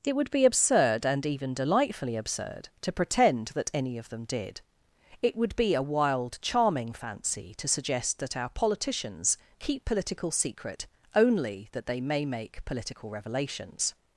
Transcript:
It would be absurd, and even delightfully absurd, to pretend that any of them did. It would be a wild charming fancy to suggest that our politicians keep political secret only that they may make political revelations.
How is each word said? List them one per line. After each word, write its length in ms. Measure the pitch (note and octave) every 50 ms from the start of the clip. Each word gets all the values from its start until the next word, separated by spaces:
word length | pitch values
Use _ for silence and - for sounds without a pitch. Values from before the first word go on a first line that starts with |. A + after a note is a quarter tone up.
| -
It 120 | C#4 C4+
would 160 | C#4 D4 -
be 140 | - C#4 C4
absurd, 600 | B3+ B3+ - - - C4+ G3+ C#3 A#2 A2 A#2 -
and 200 | C3+ C#3 C#3 C#3
even 280 | D3+ D3 C3+ C3+ C3 B2+
delightfully 640 | C3+ C3 D3 F#3 A#3+ C#4+ F#3 - - C#3+ B2 A2+
absurd, 520 | A2 A2 - - - G2 - - - - - _ _
to 100 | - -
pretend 560 | - - F3+ - - - B3+ G#3 C3+ A#2 A2
that 220 | - - D3+ - - -
any 240 | C#3+ C3 B2+ B2
of 120 | A#2 A2 -
them 140 | A#2+ A2+ A#2
did. 380 | - C3 A#2 F#2+ G2 F#2+ - _ _ _ _ _ _ _ _ _ _ - -
It 140 | - A#3+ -
would 200 | A3+ A#3 G3+ -
be 180 | - A#3+ G#3 E3
a 80 | C3
wild 580 | C3+ D3 D3 D3+ D3 C#3+ C3+ B2+ B2 B2 - -
charming 520 | - - - B3 A#3 G#3+ E3+ C3 A#2 A#2
fancy 640 | A2+ - - A#2 G#2 - - - - G#2+ F2 F2 G#2+ -
to 80 | -
suggest 540 | C#3+ - D#3 C3 - C3+ B2 - - - -
that 160 | C#3 B2+ -
our 120 | C3 B2 B2
politicians 880 | - - A#3 G#3+ G#3 - - C#4 B3 - - A2 F#2+ D#2+ - - - - _ _ _ _
keep 260 | - - - - _
political 460 | - A#3 G3 - - F#3 - - E3
secret 560 | - - - C3+ - - - G#2 - - - - _ _ _ _ -
only 520 | G#3+ A3 B3 A#3 F#3 C3+ G#2+ G2+ F#2+ G#2+ -
that 160 | - C3 - -
they 120 | B2 B2+
may 240 | B2 C#3+ D3+ D3 D3
make 400 | C#3+ B2+ A2+ A2 - - - -
political 460 | - C#3+ A#2+ - - - - - G#2+
revelations. 840 | G#2 G#2 G2 A2+ A2+ C3+ C#3+ C3+ - - G2 F#2 - - - - - _ _ _ _